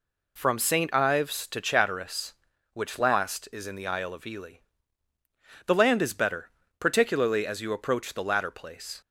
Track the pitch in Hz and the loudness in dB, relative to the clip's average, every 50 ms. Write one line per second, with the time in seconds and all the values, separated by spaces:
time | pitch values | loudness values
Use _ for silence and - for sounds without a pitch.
0 | _ _ _ _ _ _ _ - - 131 120 117 - - 160 165 165 - - 135 | _ _ _ _ _ _ _ 0 0 0 2 2 0 2 2 2 0 0 2 2
1 | 139 135 143 147 151 143 - - - - - 117 - - - 123 107 98 95 92 | 2 4 2 2 0 -2 -6 -8 -8 -8 -10 -6 -4 2 4 4 4 4 0 -6
2 | 92 - - - - - _ _ _ _ _ _ _ _ _ 113 104 - - - | -8 -8 -8 -8 -10 -10 _ _ _ _ _ _ _ _ _ -6 -6 -6 -2 2
3 | 120 127 120 101 95 95 - - - - - 107 98 101 98 98 95 95 92 92 | 2 4 4 4 2 -2 -6 -10 -10 -12 -12 -10 -10 -10 -10 -8 -6 -4 -4 -4
4 | 92 90 90 85 - 113 110 101 90 82 87 _ _ _ _ _ _ _ _ _ | -4 -6 -8 -10 -12 -12 -10 -10 -12 -14 -18 _ _ _ _ _ _ _ _ _
5 | _ _ _ _ _ _ _ _ _ - - - _ - 180 190 220 262 254 214 | _ _ _ _ _ _ _ _ _ -20 -20 -10 _ 2 4 6 6 6 6 4
6 | 165 117 101 - 113 101 92 82 - _ _ _ _ _ _ _ - 170 - - | 2 -2 0 0 0 0 0 -4 -10 _ _ _ _ _ _ _ -2 2 4 4
7 | 233 - - 143 123 113 110 107 104 - 107 101 110 110 107 104 - - 127 120 | 4 4 4 2 2 2 2 0 0 -2 -6 -6 -4 -4 -4 -4 0 0 0 0
8 | - - - - 95 98 101 101 95 85 _ - - 82 82 - - - - - | 0 -6 -8 -6 -2 2 2 2 0 -2 _ -10 -16 -16 -16 -14 -14 -14 -14 -16
9 | _ _ | _ _